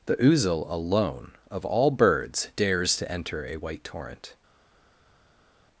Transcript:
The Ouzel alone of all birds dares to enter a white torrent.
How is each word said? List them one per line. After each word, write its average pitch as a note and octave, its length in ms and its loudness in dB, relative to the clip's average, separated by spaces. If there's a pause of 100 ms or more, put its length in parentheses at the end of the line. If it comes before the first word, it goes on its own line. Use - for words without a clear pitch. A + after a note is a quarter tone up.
The - 80 2
Ouzel F#2+ 580 4
alone E2+ 640 -2 (180)
of F#2+ 140 -8
all B2+ 260 2
birds E2 640 2
dares F#2 440 0
to - 120 -6
enter E2 340 -6
a D#2 120 -8
white D#2 280 -8
torrent. B1+ 540 -12 (1400)